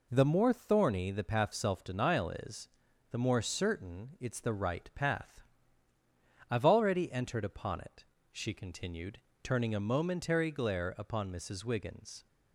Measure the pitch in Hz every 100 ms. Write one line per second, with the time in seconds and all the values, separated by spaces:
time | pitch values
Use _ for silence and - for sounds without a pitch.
0 | _ 123 139 170 247 233 - 214 175 95
1 | 92 98 98 110 107 - 110 92 - 92
2 | 139 160 85 87 - 110 - _ _ _
3 | _ 117 127 123 - - 202 196 92 87
4 | 120 160 120 - 120 104 92 85 - -
5 | 143 - - - - _ _ _ _ _
6 | _ _ _ _ - 120 143 220 208 180
7 | 165 127 123 117 101 - 104 87 - -
8 | _ _ _ - - 95 95 - 92 82
9 | 90 - _ _ - 127 113 107 101 131
10 | 175 180 - 165 160 147 113 92 87 -
11 | 104 110 98 90 - 95 110 113 87 92
12 | - - _ _ _